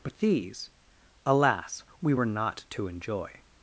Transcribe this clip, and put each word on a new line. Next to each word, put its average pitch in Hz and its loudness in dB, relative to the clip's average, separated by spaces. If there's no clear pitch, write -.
But - -10
these, 135 0
alas! 135 2
we 147 2
were 123 2
not 107 -4
to 104 -4
enjoy. 90 -6